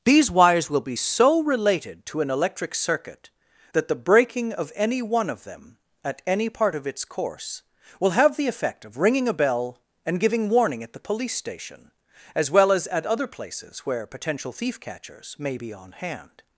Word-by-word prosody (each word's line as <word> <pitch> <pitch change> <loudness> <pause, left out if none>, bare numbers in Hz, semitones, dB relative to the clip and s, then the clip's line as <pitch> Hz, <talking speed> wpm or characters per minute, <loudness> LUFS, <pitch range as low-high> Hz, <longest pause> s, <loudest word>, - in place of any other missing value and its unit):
These 285 +3 +7
wires 175 -3 +6
will 145 -2 +1
be 130 -2 -7
so 265 - +4
related 210 - 0
to 155 - -4
an 140 -3 -1
electric 130 - -2
circuit - - -3 0.4
that - - 0
the - - 0
breaking 230 - +4
of 160 -3 -6
any 225 +5 0
one 230 -1 0
of - - -9
them, - - -17 0.3
at - - -5
any 205 +5 0
part 215 -5 0
of 145 -2 -7
its 135 -1 -4
course, - - -7 0.4
will 195 +2 +3
have 280 - +5
the 290 -3 -1
effect 235 - -4
of 110 +3 -18
ringing 240 - +3
a 225 - +1
bell 125 -3 -1 0.3
and 175 +2 -2
giving 225 -1 +1
warning 230 - +3
at 115 - -13
the - - -15
police 225 +4 -4
station, - - -9 0.4
as 155 -3 0
well 195 +2 +7
as 185 -3 +1
at 160 - -3
other 230 +5 -1
places 250 - -11
where - - -5
potential - - -6
thief 245 0 -5
catchers - - -13
may 140 -3 -5
be 120 -3 -10
on 95 -2 -17
hand. - - -10
205 Hz, 190 wpm, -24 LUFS, 145-235 Hz, 0.4 s, These